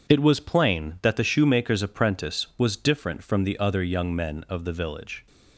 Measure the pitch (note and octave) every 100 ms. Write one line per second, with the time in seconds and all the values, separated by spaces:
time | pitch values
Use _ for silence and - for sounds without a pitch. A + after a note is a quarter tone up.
0 | _ D3 D3 C#3+ - E3+ C#3+ E2+ D#2 F2
1 | A2+ A2 A2 - D3 B2 A#2+ G#2+ G2+ -
2 | A2 F#2+ - - - - A#2+ G2+ - D3
3 | F#2 D#2 - G2+ F#2+ - G2+ F#2+ F2+ F2+
4 | F2 E2+ D#2+ D2+ - F2+ E2+ E2+ D#2+ D#2
5 | - - _ _ _